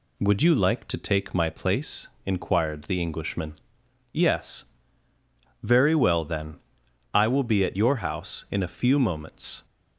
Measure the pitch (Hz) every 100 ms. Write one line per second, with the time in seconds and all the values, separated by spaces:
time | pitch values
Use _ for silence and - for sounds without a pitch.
0 | _ _ 101 101 165 139 95 117 - -
1 | - 98 - 92 82 - 92 107 156 -
2 | - _ - 92 - 90 80 76 - 92
3 | 85 78 78 - 80 80 _ _ _ _
4 | _ 156 170 85 - - - _ _ _
5 | _ _ _ _ _ _ 104 123 147 160
6 | 104 85 78 78 78 78 _ _ _ _
7 | _ 104 113 135 120 104 92 92 113 131
8 | 87 78 - - - 101 90 - 123 143
9 | 107 78 76 - - - _ _ _